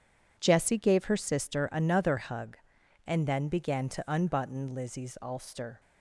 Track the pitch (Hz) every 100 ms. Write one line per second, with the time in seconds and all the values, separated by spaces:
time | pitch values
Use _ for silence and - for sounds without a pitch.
0 | _ _ _ _ - 165 - 226 208 190
1 | - 208 - 143 - 143 143 160 160 180
2 | 180 131 - 117 113 - _ _ _ _
3 | - 165 143 139 147 175 160 135 131 -
4 | - 156 180 143 127 131 135 131 123 -
5 | 127 - 123 127 - - 117 113 _ _